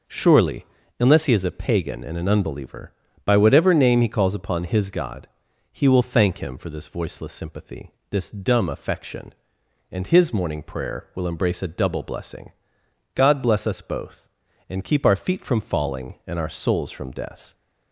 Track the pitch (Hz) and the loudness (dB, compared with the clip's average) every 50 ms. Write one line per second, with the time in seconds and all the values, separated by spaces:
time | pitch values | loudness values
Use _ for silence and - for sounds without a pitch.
0 | _ _ - - - 175 160 123 92 78 62 58 - _ _ _ _ _ _ _ | _ _ -14 0 4 6 6 6 6 2 -4 -8 -12 _ _ _ _ _ _ _
1 | 120 127 147 156 - - 117 95 90 90 - - - - 120 98 82 71 60 58 | 4 6 6 6 6 2 2 2 2 -2 -4 -4 -2 0 0 0 0 -2 -8 -8
2 | 62 64 80 85 87 95 107 104 90 82 69 71 67 - - 57 - - _ _ | -8 -6 -6 -2 0 2 2 2 2 -2 -4 -6 -10 -10 -12 -16 -16 -18 _ _
3 | _ _ _ _ _ - 101 104 104 110 123 151 175 185 180 156 135 123 120 120 | _ _ _ _ _ 2 4 6 6 6 6 6 6 4 4 4 4 4 4 4
4 | 120 110 - 113 98 95 98 98 - - 92 85 87 80 113 110 98 95 - 90 | 2 2 0 0 0 0 0 -4 -4 -4 -4 -4 -2 0 0 0 0 0 -4 -6
5 | 69 60 58 67 - _ _ _ _ _ _ _ _ _ _ - 143 135 131 127 | -6 -6 -10 -14 -16 _ _ _ _ _ _ _ _ _ _ 0 2 4 4 4
6 | 120 - - 123 107 98 - - - 69 64 - - 82 73 76 - - - 87 | 2 2 2 2 2 2 0 -4 -8 -10 -10 -10 -10 -10 -10 -10 -12 -8 -6 -6
7 | 85 85 - - 82 78 - - - 80 _ 78 - _ 60 62 - - _ _ | -6 -6 -6 -8 -10 -10 -8 -10 -10 -10 _ -14 -14 _ -14 -14 -14 -18 _ _
8 | _ _ - 98 - - - 101 92 123 123 120 101 80 73 - _ - 90 - | _ _ -4 -4 -4 -4 -10 -4 0 0 2 2 2 -2 -4 -6 _ -6 -6 -6
9 | - - - - - - _ _ _ _ _ _ _ _ _ _ _ _ 85 92 | -8 -14 -14 -14 -14 -16 _ _ _ _ _ _ _ _ _ _ _ _ -8 -8
10 | 92 - 160 180 175 135 120 98 90 80 78 78 - - - 82 69 62 57 64 | -2 4 4 4 4 4 0 -2 -2 -2 -4 -6 -8 -8 -8 -6 -6 -6 -8 -10
11 | - _ _ 92 90 87 85 82 95 90 87 - 98 85 80 - 104 92 82 78 | -12 _ _ -6 -4 -4 -2 0 -2 -2 0 -2 -6 -8 -2 -2 -2 -2 -2 -4
12 | 71 - 62 52 - - - - - - _ _ _ _ _ _ _ _ _ _ | -6 -6 -10 -10 -10 -12 -14 -14 -16 -18 _ _ _ _ _ _ _ _ _ _
13 | _ _ _ - 131 143 147 139 127 120 110 101 - 110 98 - - - 78 62 | _ _ _ 2 4 4 4 2 2 2 2 2 0 -4 -4 -4 -6 -6 -6 -6
14 | 50 - - - _ _ _ _ _ _ _ _ _ _ 92 95 - - 156 139 | -6 -10 -16 -20 _ _ _ _ _ _ _ _ _ _ -8 -8 -2 0 -2 2
15 | - 120 98 - - - 185 - - - 127 110 - _ - 78 73 71 67 65 | 4 2 2 2 0 -4 -4 -4 -2 -2 -2 -2 0 _ -2 -2 -2 -2 -4 -6
16 | 64 64 87 _ _ - 85 85 80 78 - - - 131 107 87 71 - - - | -8 -12 -14 _ _ -8 -6 -4 -4 -6 -8 -4 -2 0 0 0 -2 -6 -8 -10
17 | 71 64 65 69 57 - - - - - _ _ _ _ _ _ _ _ | -10 -10 -8 -8 -10 -10 -12 -20 -20 -20 _ _ _ _ _ _ _ _